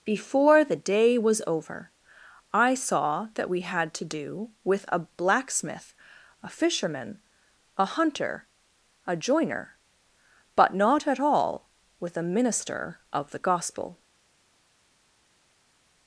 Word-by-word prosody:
Before 280 +9 +5
the 225 - -2
day 220 +9 +3
was 220 -1 +2
over 160 -1 -6 0.6
I 245 +2 +5
saw 220 - -1
that 185 - -4
we 180 0 -2
had 170 -2 -3
to 190 - -6
do 155 - -9
with 195 +1 0
a 175 - +1
blacksmith, 190 +9 -1 0.5
a - - -12
fisherman, 330 +1 -2 0.6
a 195 - +2
hunter, 310 +4 -2 0.6
a 180 - -1
joiner, 265 - -1 0.8
but - - +6
not 285 +10 +3
at 265 -2 +1
all 290 0 +1 0.3
with 175 -1 -8
a 165 - -3
minister 220 +6 -2
of - - -5
the - - -10
Gospel. 180 - -2
205 Hz, 115 wpm, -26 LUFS, 175-265 Hz, 0.8 s, but